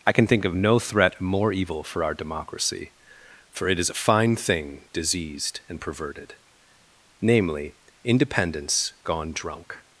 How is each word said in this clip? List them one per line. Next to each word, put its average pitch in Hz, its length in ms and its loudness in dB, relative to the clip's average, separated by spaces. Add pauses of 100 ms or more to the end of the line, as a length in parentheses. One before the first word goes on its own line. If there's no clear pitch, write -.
I 110 60 6
can 113 160 6
think 104 180 2
of 90 100 0
no 107 240 4
threat 101 420 2
more 98 300 0
evil 85 320 -4
for 85 200 -6
our 78 100 -2
democracy, - 800 -8 (560)
for - 180 -4
it 92 120 2
is 87 100 0
a - 40 -6
fine 113 420 4
thing 76 580 -4
diseased 80 760 -4
and 85 100 -10
perverted - 560 -10 (880)
namely, 87 540 2 (280)
independence 104 920 0 (100)
gone 80 280 -4
drunk. 80 460 -10 (240)